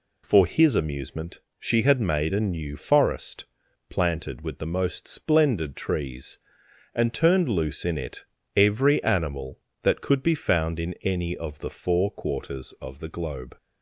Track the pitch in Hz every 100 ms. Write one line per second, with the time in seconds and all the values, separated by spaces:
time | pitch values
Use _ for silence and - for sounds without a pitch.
0 | _ _ - 101 87 - 160 110 78 71
1 | 65 - 85 - _ _ - 113 113 131
2 | 98 76 78 98 107 85 76 71 - 147
3 | 110 65 - - - _ _ _ _ -
4 | 87 82 - 65 80 71 80 90 92 -
5 | - - - 156 151 98 73 - - 82
6 | 69 64 - - _ _ _ _ _ -
7 | 117 - 165 185 156 92 78 - 87 78
8 | 62 - - _ _ - 104 107 139 147
9 | - 95 78 69 67 - _ _ 101 -
10 | - 139 165 160 - 85 80 82 85 87
11 | 95 90 85 76 78 73 73 - - 87
12 | 98 - 78 67 - 67 - - 67 69
13 | 80 87 80 69 62 - _ _